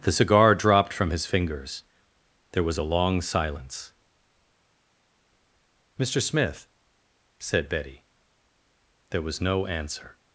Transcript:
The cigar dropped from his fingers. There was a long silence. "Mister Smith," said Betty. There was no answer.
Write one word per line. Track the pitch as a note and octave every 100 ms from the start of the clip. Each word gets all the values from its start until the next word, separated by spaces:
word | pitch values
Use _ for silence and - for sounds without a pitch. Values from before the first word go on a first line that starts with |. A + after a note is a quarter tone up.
The | -
cigar | - G2 G#2 A2
dropped | G2+ G#2+ G2+ G2
from | - F2+
his | E2+ -
fingers. | F#2+ E2+ D2 C2+ - _ _ _ _ _ _ _
There | F#2
was | E2 E2
a | D#2
long | F2 F#2 F#2
silence. | E2+ F2+ D#2 D2 C2 - - _ _ _ _ _ _ _ _ _ _ _ _ _ _ _ _ _ _ _ _ -
"Mister | B2+ C3+
Smith," | - D#3 G2+ C#2+ - _ _ _ _ _ _ _
said | - F2+ D2+
Betty. | E2 C#2 C2+ _ _ _ _ _ _ _ _ _ _ _
There | F#2
was | D#2+ -
no | F2+ F#2+
answer. | G2 E2 D2+ - - - _